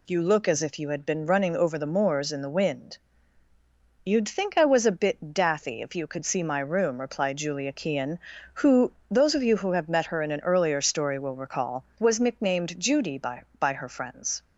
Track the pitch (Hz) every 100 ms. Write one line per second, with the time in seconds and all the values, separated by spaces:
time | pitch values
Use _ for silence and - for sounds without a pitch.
0 | - 175 170 208 208 151 156 - 147 147
1 | 143 156 156 196 185 165 170 156 147 180
2 | 208 143 143 147 139 165 190 123 - -
3 | _ _ _ _ _ _ _ _ _ _
4 | - 220 208 - 403 370 302 262 220 180
5 | 196 - 151 151 170 156 - 113 113 180
6 | 151 - - 190 165 143 139 185 170 127
7 | 135 - 139 139 151 143 139 - 165 143
8 | 135 175 - - - - 294 254 247 _
9 | _ 208 302 302 240 214 196 175 160 165
10 | 156 165 151 147 175 180 165 143 - -
11 | 143 139 139 131 135 - 127 127 _ _
12 | 226 220 240 233 196 180 170 175 220 294
13 | 190 135 123 123 - _ 143 135 127 -
14 | 127 - - - _